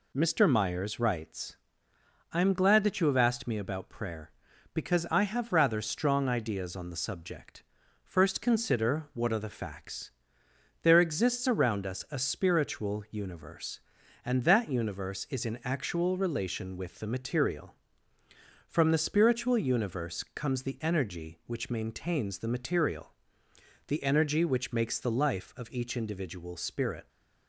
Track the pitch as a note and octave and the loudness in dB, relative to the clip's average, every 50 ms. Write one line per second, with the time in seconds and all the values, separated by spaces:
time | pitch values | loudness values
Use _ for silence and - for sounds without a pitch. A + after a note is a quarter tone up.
0 | _ _ _ C3+ D#3+ - - - G#3+ F3 B2+ A2 G2 F2+ F2+ F2+ G2 A2 - - | _ _ _ -2 0 0 2 4 4 4 6 4 2 2 0 -2 -4 -4 -2 0
1 | A#2 A2+ F#2 D#2+ D#2 - - - - - - _ _ _ _ _ _ _ _ _ | 0 0 2 0 -6 -12 -12 -12 -12 -12 -14 _ _ _ _ _ _ _ _ _
2 | _ _ _ _ _ _ - E3+ F3+ G3 F#3 F3+ F#3 F#3+ G#3 G#3+ F#3+ G#3+ - - | _ _ _ _ _ _ 0 2 4 4 4 4 6 6 6 6 4 2 0 2
3 | E3+ D3+ C3 C3 A#2+ A#2+ A#2+ - - B2 A2 G#2 G2 F#2+ G2 F#2+ - _ - - | 2 4 6 6 4 4 2 -2 -4 -4 -2 -2 -2 -4 -6 -6 -6 _ -8 -6
4 | A2 F#2 E2 D#2+ D#2 - _ _ _ _ _ - _ - _ D#3+ B2 - F3+ E3+ | -6 -6 -6 -8 -10 -14 _ _ _ _ _ -20 _ -6 _ -6 0 0 0 0
5 | D#3 - - F3+ G#3 F#3 G#3 A#3+ A3+ - F#3 E3 D3 B2+ A2 G#2+ G#2 - - - | 0 2 2 2 2 2 -2 -4 -4 0 2 2 4 4 2 -2 -4 -4 -6 -2
6 | - D3 C#3 C#3 C#3 C3 B2 A#2+ G#2+ A2 G#2 F#2+ F2+ F2+ - G2 F2 F2 F2 - | 0 2 2 2 0 0 -2 -2 -2 -2 -4 -4 -4 -6 -6 -8 -8 -6 -6 -6
7 | - - G2 E2+ E2+ - E2 D#2+ - - _ - _ _ _ _ _ _ _ _ | -6 -6 -6 -8 -8 -12 -12 -12 -14 -20 _ -20 _ _ _ _ _ _ _ _
8 | _ _ - F#3 F#3+ F#3+ - - - A#3+ A#3 G#3+ A3+ - C#3 G#2+ A2+ A#2 C#3 D#3 | _ _ 2 2 2 2 0 -2 0 2 2 2 2 0 0 2 2 0 0 -2
9 | D3+ - _ A#2 A#2+ A#2 A2+ G#2+ G2+ G#2 - - - D#2+ D2+ - - - - - | -6 -10 _ -2 0 0 0 -2 -2 -6 -8 -8 -8 -8 -8 -12 -14 -14 -14 -14
10 | - - _ _ _ _ _ _ _ _ _ _ _ _ _ _ - E3 E3 E3+ | -14 -16 _ _ _ _ _ _ _ _ _ _ _ _ _ _ 6 8 8 8
11 | F3 E3 D3+ D3+ A3+ B3 A#3+ - - C4 A#3 E3 C3+ A#2+ G#2 G2+ F#2+ G2 F#2+ - | 6 4 2 2 2 2 2 0 0 0 2 4 4 4 2 0 -2 -4 -6 -8
12 | - _ D3 C3 - - - - F#3 F#3 F3 E3 D3 - - - A2 G2+ G#2 G#2+ | -10 _ -6 -4 -4 -4 -2 0 2 2 4 2 2 0 -4 -4 -2 -2 -2 -4
13 | G#2 _ - G#2+ G2+ F#2 F2 D#2+ D2+ D2+ D#2+ - - - - - _ _ _ _ | -6 _ -6 -4 -4 -4 -6 -8 -10 -14 -12 -12 -12 -12 -12 -14 _ _ _ _
14 | _ - - - _ A#2+ B2+ B2+ A#2+ D3+ F#3+ A#3 A3+ D#3+ C3+ B2 A2+ G#2+ G2 G2 | _ -20 -20 -10 _ 0 0 2 4 4 4 4 2 0 -2 0 0 -2 -2 -4
15 | F#2+ F#2+ G2 - - _ C#3+ A#2+ - A2+ A2 B2 - B2+ C3 C3 - - - E3+ | -4 -4 -4 -8 -8 _ -6 -4 -4 -4 -6 -4 -4 -6 -6 -4 -4 -4 -2 0
16 | F3 F3+ F#3 F3+ F#3+ F3+ D3 A2 G2 F#3 - - G2 F#2 F#2+ F2 F#2 E2+ - - | 0 0 0 0 -2 -2 0 -2 -2 -2 -4 -6 -6 -6 -6 -6 -6 -8 -6 -8
17 | A2 G#2 A#2 B2+ C3 - - E3 C#3 G2+ D#2+ C#2+ F2 F#2 - _ _ _ _ _ | -4 -4 -4 -4 -4 -2 2 2 2 2 0 -4 -12 -16 -20 _ _ _ _ _
18 | _ _ _ _ _ _ - - - - - - _ _ - F3 D#3+ D#3+ E3 D#3+ | _ _ _ _ _ _ -20 -20 -20 -20 -20 -20 _ _ 2 4 4 4 4 2
19 | - - - G3+ G#3+ A#3 A#3 A#3 - B3 B3 A3+ E3 B2+ B2+ A#2 G#2+ F#2+ - F#2 | 0 2 4 6 6 6 4 2 0 0 0 2 2 2 2 2 2 0 -2 -4
20 | E2+ E2+ - - - _ _ - - D3 C3+ B2+ - D3+ B2+ - - D#3+ F3 E3 | -6 -4 -6 -10 -10 _ _ -4 -2 0 -2 0 -2 -6 -6 -4 -2 0 0 0
21 | B2+ G2+ F2+ E2+ D#2+ D#2+ D#2+ _ _ - A#2+ A2+ - - A#2+ A2+ A2 A2+ A2+ - | 0 -2 -4 -8 -8 -8 -12 _ _ -6 -6 -6 -4 -4 -2 -2 -2 -4 -6 -6
22 | - E3+ F3 D3 G#2+ G2 F#2+ - - A2+ A#2+ B2+ B2+ - F3 F3 D#3 G#2+ D#2+ D2+ | -4 -2 -2 0 -2 -2 -4 -4 -4 -2 -2 -2 -2 -2 0 2 2 0 0 -4
23 | - - _ _ _ _ _ _ _ _ _ - - - - _ _ - D3 D#3 | -10 -16 _ _ _ _ _ _ _ _ _ -20 -20 -20 -20 _ _ -4 -4 -2
24 | - C#3 C#3 D3+ D#3+ C#3+ C#3+ D#3 E3+ D#3+ C3 B2 - - - A#2 A#2 - - - | 2 2 2 2 2 2 2 0 2 2 0 0 -2 -2 0 -2 0 0 -4 -4
25 | - B2 A2+ B2 D3 C#3+ G#2 F#2 - - - - A#2+ - C3+ B2 A#2+ B2 - B2 | -2 -2 0 2 0 0 0 -2 -6 -10 -12 -12 -12 -8 -6 -6 -4 -4 -4 -4
26 | A2+ G#2 G#2 F#2 F#2+ E2+ F#2+ F2+ E2 F2 F2 - - - - - C3 A2+ E2 D#2+ | -4 -4 -4 -6 -6 -8 -8 -10 -8 -10 -8 -8 -8 -8 -4 -4 -4 -4 -4 -8
27 | - _ _ _ _ _ _ _ _ | -12 _ _ _ _ _ _ _ _